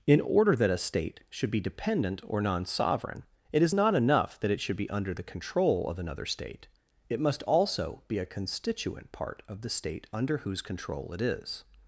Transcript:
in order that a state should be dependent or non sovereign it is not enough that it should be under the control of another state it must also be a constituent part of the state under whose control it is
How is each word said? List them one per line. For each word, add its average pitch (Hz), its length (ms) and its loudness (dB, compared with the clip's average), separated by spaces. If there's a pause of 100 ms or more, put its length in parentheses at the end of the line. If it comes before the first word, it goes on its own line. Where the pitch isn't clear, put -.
in 147 120 10
order 208 360 4
that 110 160 4
a 90 80 0
state - 500 -2
should - 220 -2
be 110 80 2
dependent 98 640 -2
or 104 160 0
non 92 240 2
sovereign - 580 -2 (280)
it 151 100 4
is 170 140 4
not 202 240 4
enough 127 420 4
that 101 120 0
it 101 100 0
should 98 160 -4
be 101 120 -4
under 95 240 -2
the 87 120 -6
control 104 640 0
of 85 100 -6
another 82 260 -6
state - 440 -10 (400)
it 117 100 -4
must 143 280 0
also 151 600 0
be 107 120 -2
a 92 80 -2
constituent - 880 -6
part - 360 -8
of 101 140 -10
the 113 80 -8
state - 420 -6
under 135 320 -2
whose 95 200 -4
control - 520 -8
it 90 80 -4
is - 420 -4 (240)